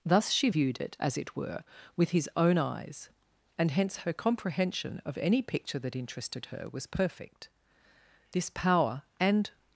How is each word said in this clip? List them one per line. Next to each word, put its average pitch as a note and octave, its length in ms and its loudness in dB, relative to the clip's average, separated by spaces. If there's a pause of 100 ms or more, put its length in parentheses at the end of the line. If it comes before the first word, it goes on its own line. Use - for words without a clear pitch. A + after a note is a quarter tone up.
Thus F3+ 260 4
she - 180 2
viewed C#3+ 340 2
it, - 180 -6
as - 180 0
it - 180 -6
were, - 280 -6 (340)
with F3 140 2
his E3 260 0
own E3+ 220 4
eyes, B2+ 500 -6 (480)
and E3 140 2
hence F#3+ 280 0
her E3+ 140 -4
comprehension F#3 920 -2
of C#3+ 140 -6
any A#3 220 4
picture - 380 -6
that B2 180 -4
interested B2 500 -8
her - 240 -8
was B2+ 160 -8
perfect. - 640 -4 (840)
This F3+ 180 -2
power D#3 520 2 (160)
and G3+ 320 4 (240)